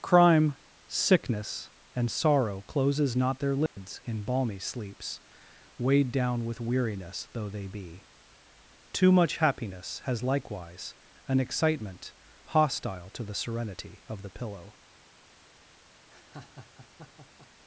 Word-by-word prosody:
Crime, 165 -5 +7 0.3
sickness, 120 - +2 0.3
and 120 -1 0
sorrow 125 - +2
closes 140 -2 +1
not 130 +1 +1
their 140 -1 0
lids 135 -10 -3
in 110 -3 -4
balmy 125 -4 -1
sleeps, 100 -1 -6 0.6
weighed 135 +1 +3
down 125 -3 0
with 115 +1 -5
weariness 115 -6 -3
though 105 -4 -5
they 100 -1 -7
be: 95 -2 -12 0.8
too 185 0 +6
much 175 -4 +5
happiness 115 - -1
has 125 -2 -2
likewise 90 -10 -4 0.3
an 130 0 +3
excitement 130 - -1 0.3
hostile 120 - +1
to 120 - -7
the 105 -1 -9
serenity 115 -5 -5
of 105 -3 -8
the 100 - -10
pillow. 100 -4 -10
120 Hz, 110 wpm, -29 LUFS, 100-140 Hz, 0.8 s, Crime